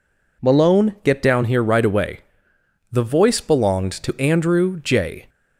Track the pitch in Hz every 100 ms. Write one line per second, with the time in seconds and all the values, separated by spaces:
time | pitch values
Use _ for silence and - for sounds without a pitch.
0 | _ _ _ _ 127 143 165 190 214 208
1 | - 139 135 123 117 123 110 113 113 101
2 | 80 - _ _ _ _ _ _ _ 120
3 | 113 151 220 - - 147 104 95 95 -
4 | - - 139 165 165 175 185 180 - 120
5 | 82 - - _ _